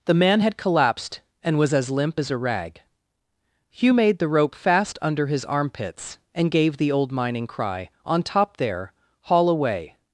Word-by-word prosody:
The 175 - +3
man 185 +4 +5
had 215 0 +2
collapsed, 180 -5 0 0.2
and 160 -3 0
was 150 0 +2
as 135 -2 +1
limp 150 +4 -1
as 145 - -2
a 135 - -2
rag. 110 -10 -5 0.9
Hugh 250 +1 +3
made 210 -6 +4
the 170 - 0
rope 150 -2 +2
fast 190 +2 +1
under 150 -1 -1
his 140 -4 -2
armpits, 145 -1 -5
and 170 0 0
gave 160 -3 +2
the 150 -1 0
old 140 -1 -1
mining 120 -2 -3
cry, 95 -5 -6 0.2
"On 165 +2 +1
top 200 +3 0
there, - - -4 0.3
haul 175 -1 +3
away." 150 -6 -2
150 Hz, 180 wpm, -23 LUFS, 135-175 Hz, 0.9 s, man